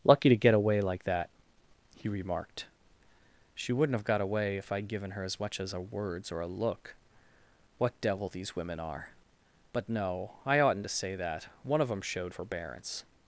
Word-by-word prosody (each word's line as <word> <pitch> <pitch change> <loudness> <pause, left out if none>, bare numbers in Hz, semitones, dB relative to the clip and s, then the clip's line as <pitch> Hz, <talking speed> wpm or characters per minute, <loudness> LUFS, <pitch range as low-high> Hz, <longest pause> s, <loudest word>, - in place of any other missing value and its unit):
"Lucky 140 0 +10
to 125 - +11
get 115 +1 +8
away 105 -1 +5
like 90 -2 -2
that," 90 -3 0 0.6
he 110 - -6
remarked. 95 -3 -5 0.9
"She - - -4
wouldn't 135 +1 +3
have 110 - -3
got 105 -1 +3
away 100 0 0
if 95 - -9
I'd 100 +1 -2
given 100 -3 -5
her 95 -1 -6
as 95 0 -4
much 105 -1 -4
as 95 0 -4
a 90 - -5
words 95 -1 -6
or 85 - -4
a 85 - -4
look! 90 +1 -4 0.8
What - - 0
devil 100 -1 0
these 95 +2 -8
women 85 -1 -5
are!... 80 -2 -7 0.7
But - - -3
no; 95 -3 -2
I 140 +2 +6
oughtn't 135 -9 +5
to - - -7
say 95 0 -1
that; 85 -4 -5 0.2
one 150 +3 +3
of 135 -6 +1
'em 100 -2 -3
showed 90 -1 -4
forbearance...." - - -7
100 Hz, 190 wpm, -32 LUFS, 90-105 Hz, 0.9 s, to